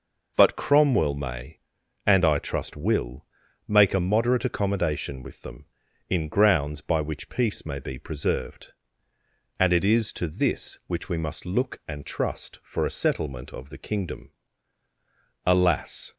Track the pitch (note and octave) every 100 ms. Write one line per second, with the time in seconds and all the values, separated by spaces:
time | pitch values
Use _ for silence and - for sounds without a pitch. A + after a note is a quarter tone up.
0 | _ _ _ - G2 - - C#3+ D3 A#2
1 | D2+ C#2+ C2+ B1 B1 - _ _ _ _
2 | - F#2+ E2 D2 - D2+ - D2 E2+ G2+
3 | A#1+ B1+ _ _ _ _ - G#2 G2+ F#2+
4 | F2+ G#2+ A#2 B2 B2 - G2 G2 E2+ D2+
5 | - C2+ C2 - C#2 B1 C#2+ _ _ _
6 | _ F2+ D#2 - G#2+ E2+ C#2+ D2+ - D#2+
7 | D2+ D2+ - - A#2 - - C#2+ C#2 C2
8 | - D2 F#2+ D2 A#1+ - - _ _ _
9 | _ _ _ _ _ _ F#2 F2 F#2+ A#2
10 | A2 - E2+ F2+ C3+ - - - _ F2
11 | - E2+ D#2+ - F#2 G2+ - - - D2
12 | - - A#2 - - - _ - D2+ -
13 | D#3+ - D2+ B1+ C2 A1+ C#2 C#2 - G#2
14 | F2+ A1+ A#1 _ _ _ _ _ _ _
15 | _ _ _ _ - F2+ F2+ D2 - -
16 | -